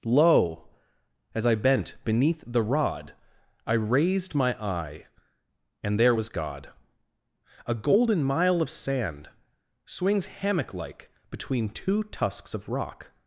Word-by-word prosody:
Lo! 115 - +4 0.6
as 110 +1 -2
I 120 -1 +5
bent 130 +5 +1
beneath 135 +9 +1
the 120 -1 +1
rod 145 +8 -1 0.5
I 115 - 0
raised 150 - +1
my 125 -3 +3
eye... 85 -7 -5 0.8
and 105 0 -1
there 120 +1 +6
was 110 -1 0
God. 75 -7 -6 1.0
A 120 - 0
golden 200 - +3
mile 170 +5 +2
of 145 - -1
sand 115 - -2 0.5
swings 195 +1 +1
hammock 190 - -2
like - - -9 0.2
between 120 -5 -3
two 200 - -1
tusks 210 - -4
of - - -7
rock. - - -6
125 Hz, 125 wpm, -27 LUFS, 110-165 Hz, 1.0 s, there